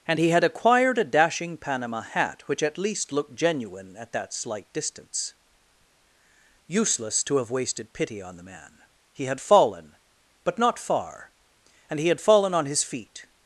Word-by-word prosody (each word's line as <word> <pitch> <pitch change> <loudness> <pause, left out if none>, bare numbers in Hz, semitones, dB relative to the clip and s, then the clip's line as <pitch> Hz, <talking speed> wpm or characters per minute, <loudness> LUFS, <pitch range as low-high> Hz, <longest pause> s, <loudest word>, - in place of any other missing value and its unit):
And 165 -1 +1
he 165 +1 +4
had 170 +1 +4
acquired 250 +8 +4
a 225 - +4
dashing 165 -1 +2
Panama 120 -6 -5
hat 105 - -3
which 145 +2 -3
at 150 +1 -1
least 200 -2 -3
looked 145 -2 -4
genuine 110 - -3
at 115 +2 -16
that - - -6
slight - - -7
distance. - - -5 1.3
Useless 155 - +1
to 140 - +1
have 120 -3 -3
wasted 125 -3 -4
pity 115 -11 -5
on 90 -1 -15
the 85 - -20
man: 95 0 -20 0.3
he 135 - -8
had 135 0 -4
fallen, 85 - +4 0.5
but - - -2
not - - +3
far, - - -5 0.6
and 155 - -6
he 165 +4 +1
had 165 - +2
fallen 205 -3 +6
on 165 -4 +1
his 145 0 +2
feet. - - -11
145 Hz, 170 wpm, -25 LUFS, 115-170 Hz, 1.3 s, fallen